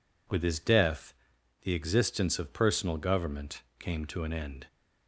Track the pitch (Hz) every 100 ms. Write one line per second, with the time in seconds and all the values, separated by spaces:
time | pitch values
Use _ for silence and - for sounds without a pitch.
0 | _ _ _ 92 85 80 - 113 82 78
1 | - _ _ _ _ _ - 85 78 107
2 | 117 - 90 - 80 - 110 - 95 80
3 | 90 95 82 71 73 - _ _ - 82
4 | 78 90 80 80 73 67 - _ _ _